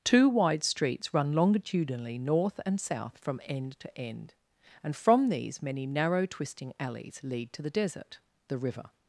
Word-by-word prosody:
Two 255 +2 +9
wide 170 - +3
streets 145 -2 0
run 145 -2 +2
longitudinally 165 - +2
north 160 +10 +1
and 195 +1 0
south 115 - -5
from 140 -4 -5
end 135 -1 -6
to - - -14
end, 120 -3 -10 0.5
and 150 0 -5
from 240 +3 +6
these - - -4
many 135 -1 -4
narrow 165 +7 +2
twisting 135 -6 -8
alleys 125 -4 -8
lead 120 -3 -6
to 155 - -9
the 150 - -4
desert 205 -4 -3 0.3
the 135 - -3
river. 125 -1 -6
150 Hz, 165 wpm, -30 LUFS, 130-185 Hz, 0.5 s, Two